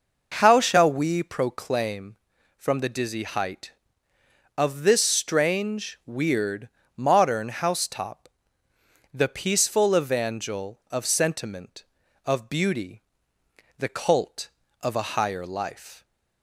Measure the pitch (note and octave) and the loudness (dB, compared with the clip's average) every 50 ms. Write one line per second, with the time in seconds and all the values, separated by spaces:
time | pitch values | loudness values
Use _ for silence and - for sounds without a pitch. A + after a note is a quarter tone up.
0 | _ _ _ _ _ _ - - G#3 G#3+ A#3 C4 A#3+ - - F3 E3+ D#3+ C#3 C3+ | _ _ _ _ _ _ 0 6 8 8 8 8 6 4 6 6 6 6 4 0
1 | D3 E3 E3+ E3+ E3+ _ - - C3 B2 - - - - B2+ A#2+ A2+ G#2+ G#2 G2 | -2 0 0 -2 -4 _ -2 -2 -2 -2 -2 -8 -4 -2 -2 0 0 -2 -6 -8
2 | F#2+ G2+ A2 _ _ _ _ _ _ _ _ _ - C#3+ C#3 C3+ C3 B2+ A2 B2+ | -12 -16 -18 _ _ _ _ _ _ _ _ _ -2 -2 0 0 -2 -4 -2 -4
3 | B2 A2+ A2 A2+ G#2+ - - G#2 G2 F#2 F#2+ _ - - _ _ _ _ _ _ | -4 -4 -4 -6 -8 -4 -4 -4 -4 -4 -6 _ -18 -20 _ _ _ _ _ _
4 | _ _ _ _ _ _ _ _ _ _ _ - D3 C#3+ C3+ C#3+ C#3+ F#3+ A#3 A#3 | _ _ _ _ _ _ _ _ _ _ _ -2 -2 -2 -2 2 4 4 4 4
5 | - - - - - - D#3+ D3+ D3 E3 F#3 G3 G3+ G#3+ G#3+ G#3+ - - - _ | 2 0 0 -2 -2 0 0 2 2 2 0 0 -2 -4 -6 -8 -8 -12 -14 _
6 | _ B2 A#2 B2+ D3+ E3 C3+ A2 G#2 G2+ G2+ G#2 A#2 - _ _ _ _ _ - | _ -10 -6 -2 0 0 2 0 0 -2 -4 -8 -12 -18 _ _ _ _ _ -4
7 | B2 C#3 E3+ G3+ F#3+ C#3+ A#2 A2 A2 A#2 A#2+ - - F3 F3+ - - - - - | 2 4 4 4 4 2 0 -4 -4 -8 -8 -4 -4 -2 -2 -2 -6 -6 -6 -8
8 | F#2 G#2 - _ _ - _ _ _ _ _ _ _ _ _ _ _ _ _ _ | -8 -10 -10 _ _ -20 _ _ _ _ _ _ _ _ _ _ _ _ _ _
9 | _ _ - C3 C#3+ C3 _ - - F#3 G3 F#3+ - - - A3 G#3 G3+ F#3+ F3 | _ _ -2 -2 -2 -2 _ -6 -2 0 0 2 0 2 2 2 4 4 4 2
10 | D3 B2+ C3 A#2+ A#2 A2+ A2+ A2 - - G#2 G2 G2 G2 A2+ _ _ _ - B2+ | 2 2 -2 0 0 -2 -4 -6 -6 -6 -6 -6 -8 -10 -14 _ _ _ -6 -4
11 | A#2 - - - D#3+ D#3+ D#3+ - - A2 G2 F2+ F2+ - _ - _ _ _ _ | -2 -2 0 2 2 0 0 -6 -10 -10 -12 -12 -14 -16 _ -20 _ _ _ _
12 | _ _ _ _ _ - C3+ B2+ A2+ A2+ D3 D#3+ F#3 G3 F3 A#2+ G2 F2+ G2 - | _ _ _ _ _ -2 -2 -2 -2 _ -2 -2 0 0 -2 -4 -6 -10 -14 -20
13 | _ _ _ _ _ _ _ _ _ _ _ - _ _ _ - - C3 _ - | _ _ _ _ _ _ _ _ _ _ _ -20 _ _ _ -8 -8 -6 _ -4
14 | - - E3+ C3 - - _ - - - _ _ _ _ _ _ - B2 A2 A#2 | 2 2 2 2 2 -4 _ -14 -14 -14 _ _ _ _ _ _ -6 -4 -2 -2
15 | G#2+ - - - G#2+ G#2 G2 F2+ F2+ F2+ F#2+ G2 G2+ F2 - - - - - - | -4 -2 -2 -2 -2 -2 -2 -6 -8 -8 -6 -6 -6 -6 -8 -14 -20 -20 -20 -20
16 | _ _ _ _ _ _ _ _ | _ _ _ _ _ _ _ _